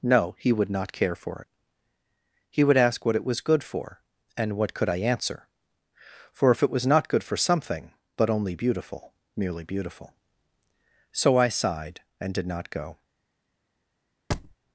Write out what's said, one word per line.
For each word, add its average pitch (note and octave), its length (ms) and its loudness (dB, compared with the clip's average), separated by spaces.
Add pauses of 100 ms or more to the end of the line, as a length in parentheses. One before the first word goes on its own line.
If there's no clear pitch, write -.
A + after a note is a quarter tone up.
No A2+ 360 2
he B2 120 2
would G#2+ 180 0
not G2 220 -4
care F2+ 240 0
for - 260 -10
it. - 80 -16 (1040)
He D3 140 2
would C#3+ 120 6
ask B2 280 4
what A2+ 120 2
it G#2 80 -2
was B2 160 -4
good D#3 240 0
for, - 360 -10 (360)
and G#2+ 200 -2
what G#2 180 -2
could G#2 140 0
I F2 80 -2
answer? A2+ 480 -4 (840)
for C3 220 4
if - 100 2
it C#3 80 2
was B2+ 160 -2
not D3 220 4
good - 160 0
for G#2 120 -4
something, F#2 540 -2 (260)
but A2+ 140 2
only G#2 240 -2
beautiful, G2+ 580 -4 (220)
merely F2 300 -4
beautiful F#2+ 500 -8 (960)
So - 260 2
I B2 120 4
sighed, E2 540 -6 (180)
and G2 120 -4
did F#2 140 -4
not E2+ 240 -8
go. D#2 280 -10 (1800)